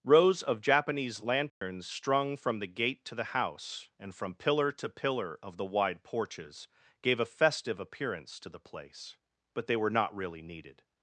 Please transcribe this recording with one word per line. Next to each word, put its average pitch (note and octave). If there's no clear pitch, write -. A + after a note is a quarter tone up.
Rows E3
of A#2
Japanese C#3
lanterns G#2+
strung C#3
from B2
the G2+
gate A#2
to -
the A2+
house, F#2
and G2
from F#2
pillar C#3+
to C3
pillar A#2
of F#2
the G2
wide F#2+
porches, F2
gave B2+
a A#2
festive B2+
appearance F#2+
to -
the E2+
place, -
but A#2
they A#2+
were G#2+
not G#2+
really F2
needed. D#2+